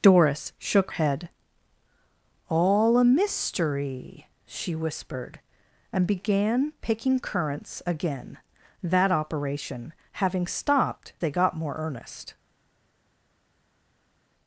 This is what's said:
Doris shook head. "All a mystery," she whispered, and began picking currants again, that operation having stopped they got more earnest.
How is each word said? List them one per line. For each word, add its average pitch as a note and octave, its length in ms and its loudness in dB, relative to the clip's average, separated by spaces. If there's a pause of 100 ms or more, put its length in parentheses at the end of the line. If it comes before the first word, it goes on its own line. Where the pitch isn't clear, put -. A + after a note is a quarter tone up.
Doris E3+ 560 4
shook - 340 0
head. D3+ 400 -2 (1200)
"All G3+ 500 4
a B3 60 6
mystery," D3 1200 0 (160)
she - 300 -8
whispered, D3+ 640 -6 (540)
and G3 120 2
began G#3+ 760 0
picking B3+ 400 0
currants - 680 -4
again, D3+ 520 -4 (440)
that F#3 300 4
operation C#3+ 800 -4 (220)
having F3+ 340 0
stopped - 720 0
they D#3 120 -2
got F3+ 240 2
more D#3+ 220 -6
earnest. - 560 -8 (2250)